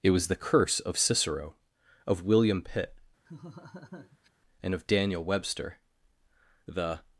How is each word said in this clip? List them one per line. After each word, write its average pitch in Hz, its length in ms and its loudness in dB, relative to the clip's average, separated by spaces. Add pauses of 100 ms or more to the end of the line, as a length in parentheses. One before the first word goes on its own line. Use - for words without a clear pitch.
It 98 80 6
was 90 180 2
the 95 60 2
curse - 440 2
of - 180 -6
Cicero, - 580 -2 (520)
of 87 160 0
William 104 380 4
Pitt, - 340 -8 (1700)
and 92 100 -2
of 87 140 -6
Daniel 98 360 2
Webster. 95 560 -4 (880)
The 85 340 -4 (200)